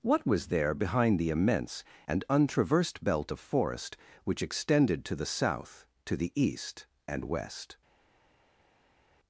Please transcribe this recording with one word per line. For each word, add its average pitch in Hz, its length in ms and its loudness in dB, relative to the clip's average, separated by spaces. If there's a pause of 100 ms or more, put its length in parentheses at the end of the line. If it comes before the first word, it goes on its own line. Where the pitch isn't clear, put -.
What 277 220 2
was 98 220 2
there 78 260 2
behind 101 460 2
the 82 100 0
immense 80 540 0 (220)
and 92 220 -2
untraversed 143 720 2
belt 78 300 0
of 71 80 -4
forest 82 580 -4 (280)
which - 180 -2
extended 113 600 2
to 92 120 -4
the 71 100 -6
south, - 600 -6 (200)
to 98 100 -2
the 85 180 -4
east, - 540 -4 (180)
and 67 180 -6
west? 67 520 -8 (1500)